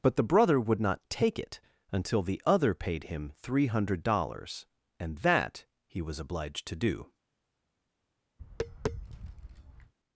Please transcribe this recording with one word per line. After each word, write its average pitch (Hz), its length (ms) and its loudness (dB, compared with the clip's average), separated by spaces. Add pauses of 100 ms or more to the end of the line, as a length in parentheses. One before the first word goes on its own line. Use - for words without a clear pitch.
But 127 140 4
the 131 80 4
brother 165 360 6
would 110 220 2
not 101 300 0
take - 300 0
it - 200 -10 (320)
until 98 320 0
the 90 220 -2
other 156 280 4
paid 82 320 -4
him 73 300 -6
three 135 320 0
hundred 104 360 0
dollars, 92 640 -2 (320)
and 80 220 -8
that 131 460 0 (220)
he 95 140 -6
was 80 200 -6
obliged 76 460 -6
to 85 100 -6
do. 78 340 -2 (3000)